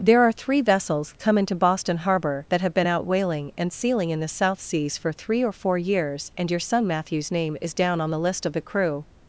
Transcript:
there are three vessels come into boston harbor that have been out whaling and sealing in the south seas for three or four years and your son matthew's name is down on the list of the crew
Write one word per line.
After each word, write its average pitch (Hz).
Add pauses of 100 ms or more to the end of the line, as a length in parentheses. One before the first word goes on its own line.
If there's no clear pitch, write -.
there 233
are 233
three 277
vessels 190
come 214
into 202
boston 180
harbor 160
that 180
have 180
been 175
out 175
whaling 175
and 175
sealing 226
in 156
the 160
south 190
seas 147
for 160
three 233
or 220
four 180
years 175
and 175
your 175
son 233
matthew's 156
name 160
is 165
down 180
on 156
the 156
list 175
of 156
the 156
crew 156 (220)